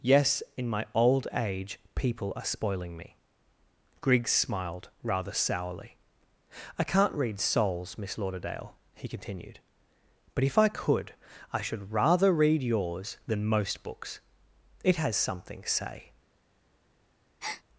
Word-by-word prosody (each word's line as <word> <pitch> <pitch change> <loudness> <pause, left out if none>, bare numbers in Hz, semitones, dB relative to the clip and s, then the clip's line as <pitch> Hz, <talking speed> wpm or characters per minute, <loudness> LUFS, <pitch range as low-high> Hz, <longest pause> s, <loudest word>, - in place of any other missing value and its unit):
"Yes 140 +2 +6 0.2
in 125 -1 -3
my 110 -1 -2
old 125 +3 +5
age, 95 -2 -3
people 115 -6 -2
are - - -7
spoiling 90 -5 -2
me." 80 - -15 0.8
Griggs 125 -2 +4
smiled 90 -1 +1
rather 95 -1 -1
sourly. 90 0 -2 0.8
"I - - +4
can't 195 +2 +4
read 115 -9 -2
souls, 95 -5 +1
Miss 100 -2 -6
Lauderdale," 95 -4 -6 0.2
he - - -8
continued. - - -10 0.7
"But 130 - +1
if 135 - +1
I 215 0 +8
could, - - 0 0.4
I - - 0
should 100 -2 -5
rather 175 - +5
read 155 -2 +4
yours 100 -4 -2
than 105 -2 -1
most 105 -2 0
books. - - -9 0.6
It 185 -1 +5
has 150 -9 0
something 90 -1 -2
say." - - -2
110 Hz, 125 wpm, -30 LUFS, 95-135 Hz, 0.8 s, I